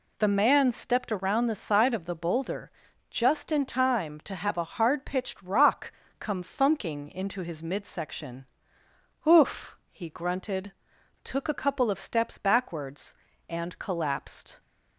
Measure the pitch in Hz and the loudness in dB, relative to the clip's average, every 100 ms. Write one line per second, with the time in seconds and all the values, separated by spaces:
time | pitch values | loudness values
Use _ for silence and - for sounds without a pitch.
0 | _ _ 208 202 226 285 269 - - 247 | _ _ 0 2 4 4 4 0 0 -2
1 | - 196 190 220 240 214 - 208 254 233 | 0 -4 0 0 0 -4 0 2 4 0
2 | 165 165 170 240 247 139 135 _ _ _ | -4 -4 0 0 -2 -6 -8 _ _ _
3 | _ - 240 311 - 302 269 262 262 240 | _ 0 2 2 0 -2 0 0 0 0
4 | 160 151 - 180 196 - 165 - 226 285 | -4 -10 -10 -4 -2 -2 -6 0 2 2
5 | - 269 - - 185 202 285 - - _ | -2 -4 -4 -10 -2 4 4 2 -14 _
6 | _ _ - 190 180 - 269 302 180 147 | _ _ -4 -4 -6 2 2 2 0 -6
7 | 147 - 196 196 170 156 165 196 196 - | -8 -6 -6 -4 -6 -4 -2 -4 -4 -6
8 | 151 - 139 123 131 _ _ _ _ _ | -6 -6 -8 -10 -14 _ _ _ _ _
9 | _ _ 302 339 - - - - _ - | _ _ 6 8 6 0 -14 -20 _ -10
10 | 165 - 175 180 202 190 196 _ _ _ | -10 -4 -2 -2 -2 -4 -4 _ _ _
11 | _ _ - 269 - - 285 277 233 190 | _ _ -4 -2 -2 0 0 2 0 0
12 | - 226 226 - 196 226 254 160 139 143 | 0 0 0 -2 2 2 0 -6 -6 -10
13 | - - _ _ - 170 175 - - 170 | -18 -20 _ _ -8 -6 -6 -6 -4 -2
14 | 151 139 - - - - _ _ _ | 0 -2 -6 -14 -14 -18 _ _ _